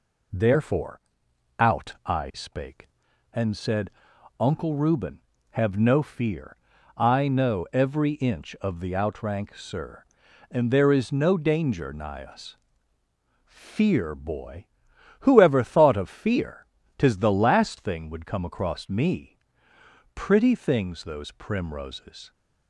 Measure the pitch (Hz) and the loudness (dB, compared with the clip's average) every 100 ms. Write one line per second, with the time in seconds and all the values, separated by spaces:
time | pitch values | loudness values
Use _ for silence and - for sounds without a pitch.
0 | _ _ _ 92 113 151 - 87 80 - | _ _ _ 0 2 2 0 -4 -4 -14
1 | _ _ _ _ _ - 117 80 - - | _ _ _ _ _ 2 2 2 -6 -12
2 | - 82 69 - - - 67 _ - _ | -4 -4 -4 -12 -14 -12 -14 _ -20 _
3 | _ _ _ 117 113 101 - 107 101 _ | _ _ _ -4 -4 -4 -4 -4 -4 _
4 | _ _ - _ 117 156 165 143 151 160 | _ _ -20 _ 0 0 -4 -2 0 0
5 | 87 69 _ _ _ - 110 98 117 143 | -4 -10 _ _ _ -2 -2 2 4 2
6 | - - 120 78 - - _ _ _ - | 0 -4 -4 -4 -12 -20 _ _ _ -2
7 | 117 131 143 131 131 101 82 127 135 151 | 2 2 2 0 0 -2 -2 -2 0 0
8 | 147 151 127 110 - - 98 85 90 92 | -2 0 -2 -2 -8 -8 -8 -6 -6 -2
9 | 104 - 110 101 104 - - 90 64 - | -4 -4 -6 -6 -8 -14 -12 -10 -10 -16
10 | _ _ _ _ _ 127 120 135 143 143 | _ _ _ _ _ -4 0 4 4 2
11 | 117 139 156 190 151 156 156 90 67 73 | 0 0 0 0 0 0 -2 -4 -8 -10
12 | 76 69 67 - - _ _ _ _ _ | -12 -12 -16 -18 -20 _ _ _ _ _
13 | _ _ _ _ _ _ - - 117 151 | _ _ _ _ _ _ -12 -2 2 2
14 | 80 67 71 73 62 78 - _ _ _ | -2 -10 -8 -10 -10 -18 -20 _ _ _
15 | - _ - 254 175 135 113 170 151 101 | -20 _ 6 8 8 6 2 6 6 6
16 | 90 - 214 247 - - _ _ _ - | -4 -4 -2 -2 -4 -12 _ _ _ 0
17 | 139 95 110 98 113 202 220 - - 82 | 0 2 2 4 4 4 0 -6 -8 -8
18 | 80 80 - 101 87 - 90 - - 98 | -8 -12 -8 -6 -6 -6 -6 -6 -6 -2
19 | 170 120 71 _ _ _ _ _ - _ | -2 -2 -8 _ _ _ _ _ -20 _
20 | _ - - 208 247 233 - 123 92 85 | _ -16 2 4 4 2 0 0 -2 -8
21 | - 73 73 _ - 101 85 73 67 - | -10 -12 -12 _ -6 -4 -4 -8 -10 -14
22 | - - - _ _ _ | -20 -20 -20 _ _ _